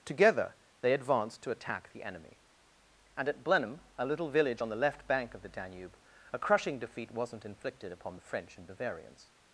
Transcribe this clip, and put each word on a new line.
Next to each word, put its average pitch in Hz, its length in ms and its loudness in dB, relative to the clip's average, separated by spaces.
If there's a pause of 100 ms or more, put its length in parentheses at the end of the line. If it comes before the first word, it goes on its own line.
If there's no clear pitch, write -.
Together 143 500 6 (260)
they 123 120 6
advanced 123 500 2
to 131 80 -4
attack 107 400 -6
the - 120 -14
enemy, 90 360 -12 (760)
and 135 140 0
at 127 140 -6
Blenheim, 151 380 2 (160)
a 127 80 0
little 151 240 -2
village 135 320 4
on 117 100 -2
the 107 60 -2
left 143 320 0
bank 131 260 0
of 98 80 -14
the 98 80 -12
Danube, 92 480 -10 (340)
a 127 80 -6
crushing 190 400 2
defeat 113 340 -10
wasn't 117 340 -6
inflicted 104 460 -10
upon 90 260 -10
the 87 60 -16
French - 360 -8
and 87 100 -18
Bavarians. 92 640 -10 (220)